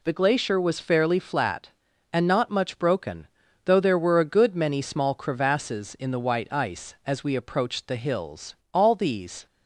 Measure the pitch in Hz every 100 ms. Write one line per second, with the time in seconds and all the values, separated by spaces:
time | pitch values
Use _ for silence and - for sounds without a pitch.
0 | - 160 190 254 - 190 180 160 - 165
1 | 160 180 - 160 113 90 - _ _ _
2 | _ 170 175 196 233 202 185 - 170 190
3 | - 82 76 _ _ _ - 190 190 180
4 | 170 170 156 202 240 175 151 143 131 151
5 | 139 135 - 127 135 143 - 110 104 -
6 | 131 127 123 120 104 143 117 87 - -
7 | - 139 147 131 - 147 123 - - 123
8 | 135 113 80 78 - - _ 180 214 226
9 | 175 107 87 - - _